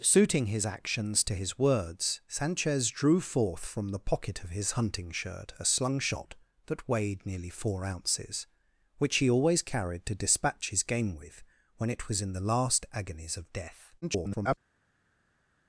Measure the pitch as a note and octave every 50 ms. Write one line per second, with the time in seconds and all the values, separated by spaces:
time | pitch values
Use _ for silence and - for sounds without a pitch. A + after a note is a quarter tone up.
0 | - - - F#3+ G#3 G3+ - D3+ B2 G2+ G#2+ A2 G#2 G#2+ - - - - - -
1 | G#2+ G#2 G#2 - - - G#2 F2+ F#2+ F2+ - - C3 C#3+ C3+ A2 F2 E2 E2+ -
2 | - - - - _ _ - - C#3+ D#3 F3+ - - D#3 C#3+ C#3 B2 A2+ - -
3 | C#3 D3 E3 F#3 - - - C3+ A2+ F#2+ E2 - - - - A2+ G#2 G2 G2 G2+
4 | - - D#3+ - - - F#2+ - - F2 F2 G2+ G2+ - - B2 A#2 G#2 - -
5 | F2 E2+ E2 - - F#2+ F2+ F2+ G2 - - - - - - - C3 B2+ C3+ C#3
6 | - - - - - _ - - - _ _ _ _ - D#3 - - - B2 A2
7 | G#2 G2+ G2+ F#2+ - G2+ F#2+ F2+ F2 F2 - - - A2 G2 F#2 F#2 F#2+ F#2 F2+
8 | - - - - - - - - - _ _ _ _ _ _ _ _ _ _ -
9 | C#3+ C3+ - - C#3 B2 A#2+ B2+ C#3 E3 F3 E3 - - - B2 F#2+ F2 F2 F2
10 | _ - G#2+ F#2+ G2+ G2 - - - C#3+ - _ - - G#2 - - - A#2+ A#2+
11 | A#2 G2+ E2+ D2 D#2 E2+ - - - _ _ _ _ _ _ _ A2+ A2+ A#2+ -
12 | - - A2 F#2+ G#2 F#2+ F#2 F#2 F#2+ G#2 A2+ B2 B2+ B2+ - - - - - A2
13 | F#2+ - E2 D#2 D#2+ E2 - F#2+ E2 _ - G#2 E2+ D#2+ - - - - - _
14 | E3+ E3+ - F#2 D#2+ G2+ G2 A2+ G2+ A#2 - _ _ _ _ _ _ _ _ _
15 | _ _ _ _ _ _ _ _ _ _ _ _ _